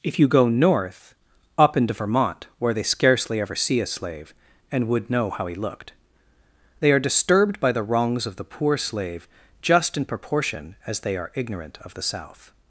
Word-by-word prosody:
If -, -, -4 dB
you 150 Hz, -5 st, +7 dB
go 130 Hz, -3 st, +5 dB
North, 115 Hz, -, +1 dB, 0.5 s
up 150 Hz, -1 st, +6 dB
into 120 Hz, -3 st, +2 dB
Vermont 110 Hz, +5 st, -2 dB
where 120 Hz, -1 st, 0 dB
they 110 Hz, -, -3 dB
scarcely 115 Hz, -1 st, +3 dB
ever 105 Hz, -, -5 dB
see 130 Hz, -, +1 dB
a 110 Hz, -, -2 dB
slave 80 Hz, -4 st, -8 dB, 0.4 s
and 125 Hz, -4 st, -1 dB
would 120 Hz, +1 st, -2 dB
know 120 Hz, -4 st, 0 dB
how -, -, -6 dB
he 90 Hz, -, -7 dB
looked, 100 Hz, +4 st, -9 dB, 0.9 s
they 145 Hz, -, +5 dB
are 140 Hz, -, +5 dB
disturbed 190 Hz, +9 st, +3 dB
by 130 Hz, -, +3 dB
the 115 Hz, -2 st, -3 dB
wrongs 120 Hz, +2 st, 0 dB
of 110 Hz, -4 st, -9 dB
the -, -, -10 dB
poor 150 Hz, -1 st, -1 dB
slave 95 Hz, -9 st, -6 dB, 0.3 s
just 170 Hz, -1 st, +3 dB
in 140 Hz, -, -2 dB
proportion 100 Hz, -, -4 dB
as 110 Hz, -1 st, -4 dB
they 100 Hz, -, -3 dB
are 90 Hz, -2 st, -7 dB
ignorant 100 Hz, -, -7 dB
of -, -, -16 dB
the -, -, -13 dB
South. -, -, -6 dB
120 Hz, 190 wpm, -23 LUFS, 100-140 Hz, 0.9 s, you